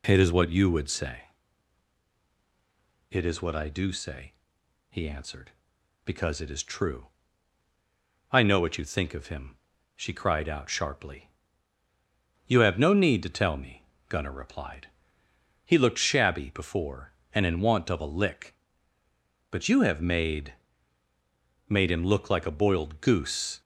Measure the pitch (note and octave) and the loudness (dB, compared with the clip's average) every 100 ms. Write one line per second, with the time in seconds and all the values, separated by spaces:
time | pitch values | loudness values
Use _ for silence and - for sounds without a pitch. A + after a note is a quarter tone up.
0 | - G2 F#2 F2+ E2+ F2 G2 E2 C#2+ - | 6 6 6 4 2 4 2 2 -2 -6
1 | C2+ B1 - _ _ _ _ _ _ _ | -8 -10 -20 _ _ _ _ _ _ _
2 | _ _ _ _ _ _ _ _ _ _ | _ _ _ _ _ _ _ _ _ _
3 | _ F#2+ E2+ D#2+ E2+ D#2 D#2 D#2 F#2+ F#2 | _ -2 -2 -2 -4 -4 -6 -4 -4 -4
4 | - C2+ D2 _ _ _ _ _ _ - | -10 -12 -16 _ _ _ _ _ _ -8
5 | D#2+ C#2+ - C2 - _ _ _ _ _ | -8 -8 -14 -18 -20 _ _ _ _ _
6 | - - E2 D#2 D2 C#2+ - - F#2 B1 | -10 -4 -4 -4 -8 -8 -10 -4 -4 -4
7 | - _ _ _ _ _ _ _ _ _ | -14 _ _ _ _ _ _ _ _ _
8 | _ _ _ C3 G#2 G2 E2+ - D2 - | _ _ _ 4 6 4 2 -4 -6 -4
9 | E2+ - - D2+ C2 - _ _ _ - | -4 -6 -10 -12 -12 -20 _ _ _ -12
10 | - - G2 D#2 D2+ D2 D2 - D2 C2+ | -10 -4 -2 0 -2 -8 -8 -6 -6 -8
11 | C#2+ C#2 _ _ _ _ _ _ _ _ | -16 -18 _ _ _ _ _ _ _ _
12 | _ _ _ _ _ B2 G#2+ F#2 D#3 G3+ | _ _ _ _ _ 6 6 6 4 4
13 | F3 A2+ F2 - F#2+ C#2+ C#2 - _ _ | 4 2 -2 -2 -2 -2 -10 -18 _ _
14 | _ E2+ C#2+ C2+ B1+ - - C#2+ - _ | _ -6 -6 -10 -14 -14 -14 -16 -20 _
15 | _ _ _ _ _ _ _ E3+ B2 - | _ _ _ _ _ _ _ 4 4 2
16 | - C#3+ G2+ D#2 C#2 - D#2 G2+ D2 C2 | 0 4 2 0 -10 -12 -6 -4 -4 -10
17 | - _ _ G#2+ F2+ E2 G#2+ G#2+ E2 E2 | -16 _ _ 0 0 2 2 0 0 -6
18 | D2+ D#2+ G2+ - - _ _ _ _ _ | -4 -2 -2 -4 -20 _ _ _ _ _
19 | _ _ _ _ _ F#2+ - C4+ D3 D2+ | _ _ _ _ _ -6 2 4 4 2
20 | F2 E2+ D#2+ D2+ C#2+ - _ _ _ _ | 0 0 0 -4 -8 -18 _ _ _ _
21 | _ _ _ _ _ _ _ G2+ F2+ E2+ | _ _ _ _ _ _ _ 0 2 0
22 | F2 G2+ - F2+ F2 D2+ G#2 F#2 D#2 D#2 | 2 0 2 -2 -2 0 2 2 -2 -2
23 | - G2+ C#2 - - - | 2 2 0 -8 -8 -10